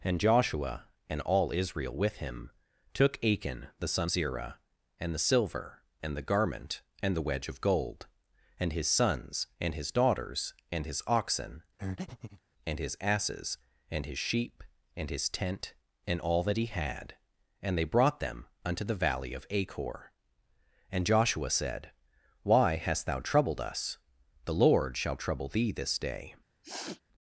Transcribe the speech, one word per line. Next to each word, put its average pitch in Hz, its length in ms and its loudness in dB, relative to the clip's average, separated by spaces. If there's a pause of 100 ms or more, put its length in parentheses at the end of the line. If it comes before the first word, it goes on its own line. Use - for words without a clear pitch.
And 90 160 2
Joshua, 80 640 2 (240)
and 76 120 -2
all 90 300 4
Israel 73 440 -2
with 101 220 0
him, 60 340 -8 (420)
took 139 300 2
Achan 76 440 0 (120)
the 85 80 -2
son 85 220 0
Zerah, 65 520 -2 (400)
and 85 140 -2
the 78 60 -2
silver, - 640 0 (180)
and 76 160 -4
the 73 60 -6
garment, 90 580 -2 (220)
and 95 120 2
the 82 60 0
wedge 71 260 -2
of - 140 -10
gold, 76 460 0 (520)
and 87 140 0
his 80 140 -2
sons, 85 600 0 (140)
and 82 140 -2
his 76 160 -6
daughters, 113 600 0 (180)
and 80 140 -2
his 73 200 -6
oxen, 78 580 -2 (1000)
and 82 140 -2
his 71 200 -4
asses, - 580 -2 (320)
and 76 160 -4
his 71 140 -6
sheep, - 440 -2 (320)
and 78 140 -4
his 71 200 -2
tent, - 440 -4 (320)
and 87 140 0
all 85 240 2
that 101 140 2
he 117 80 2
had: - 480 -6 (480)
and 92 160 0
they 82 80 2
brought 123 340 4
them 58 280 -6 (180)
unto 87 180 0
the 104 120 -2
Valley 65 380 0
of 65 160 -8
Achor. 73 640 -4 (800)
And 92 160 0
Joshua 107 420 2
said, - 440 -4 (500)
Why 104 320 6
hast 80 300 -2
thou 67 160 -2
troubled 117 400 2
us? - 380 -6 (440)
the 82 100 -4
Lord 85 440 6
shall 73 180 -2
trouble 71 320 -2
thee 113 240 2
this - 260 -4
day. 58 380 -6 (920)